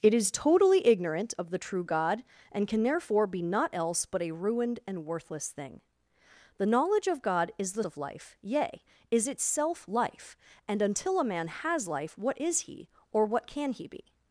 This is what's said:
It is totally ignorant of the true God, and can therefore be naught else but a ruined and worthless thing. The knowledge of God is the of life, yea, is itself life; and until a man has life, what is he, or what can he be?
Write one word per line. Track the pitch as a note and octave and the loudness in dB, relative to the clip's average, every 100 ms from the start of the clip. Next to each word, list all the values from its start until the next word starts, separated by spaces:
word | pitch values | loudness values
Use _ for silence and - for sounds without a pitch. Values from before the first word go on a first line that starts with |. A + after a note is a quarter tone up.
It | A3 | 8
is | A#3 G3+ | 6 2
totally | - D4 F4 F#4+ F#4+ | 2 4 8 8 8
ignorant | B3 G#3 F3 D#3+ A#3 - | 6 4 2 -2 -4 -6
of | E3+ | -6
the | F3+ | -6
true | - F#3 | -4 -6
God, | F3 D#3+ D#3+ G#3+ - - - | -2 0 0 -2 -6 -20 -8
and | G3+ G3+ | -4 0
can | A3 | 0
therefore | A#3 E4 - G#3 G#3 | 0 0 0 2 2
be | F3+ | 0
naught | E3+ G3+ D#4+ | -2 0 -2
else | F3+ E3 F3 | -2 -2 -2
but | - F#3 | -4 -4
a | E3+ | -4
ruined | D#3+ G3 A#3 A#3+ A#3 - | -4 -2 -2 -2 -4 -8
and | F#3 | -8
worthless | D3+ E3 - D#3 - | -6 -8 -6 -8 -8
thing. | - C#3 - _ _ _ _ _ - - _ | -10 -14 -16 _ _ _ _ _ -20 -20 _
The | |
knowledge | G3+ A#3+ E4 G#4 F#4+ | 2 4 4 2 2
of | D4 | -2
God | A3 F3 E3+ - | 0 0 0 -2
is | F#3+ | -6
the | G3+ | -4
of | F#3+ D3 | -6 -6
life, | C#3 - - - | -10 -10 -18 -16
yea, | G3+ C#4+ - - _ _ _ | -4 -2 -2 -6 _ _ _
is | A#3 A3+ | 0 0
itself | B3+ - - D4+ F4 - | -2 -2 0 -2 -2 -4
life; | A3 A3+ - - - - - - | -2 -2 -4 -20 -20 -20 -16 -6
and | G3+ | 0
until | G#3 G3+ F#4+ F#4 | 0 0 0 0
a | |
man | B3+ E3+ E3 | 0 -2 -4
has | - D#4 E4+ F#3 | -4 -2 -2 -2
life, | D3 D#3+ - | -6 -6 -6
what | A3+ - | -6 -2
is | D#4+ E4 | -2 -2
he, | - - - _ _ | -4 -16 -18 _ _
or | G#3+ G#3+ | 0 2
what | A3+ - | 0 -4
can | C#4+ C#4+ | -6 -4
he | - - | -6 -10
be? | - _ _ _ | -14 _ _ _